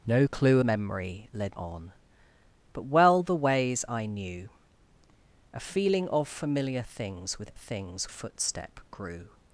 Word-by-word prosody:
No 125 +4 +5
clue 130 -2 +5
memory 100 -2 -3
led 100 -3 -6
on, 85 +1 -11 0.8
But - - -10
well 175 +5 +8
the 180 0 0
ways 130 -4 +2
I 115 -2 -4
knew; 95 -2 -9 1.0
A - - -10
feeling 195 -2 0
of 150 -1 +1
familiar 135 -4 -3
things 95 -5 -7
With 105 - -13
things 95 -2 -7
footstep - - -5
grew. 85 +1 -12
115 Hz, 125 wpm, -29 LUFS, 95-140 Hz, 1.0 s, well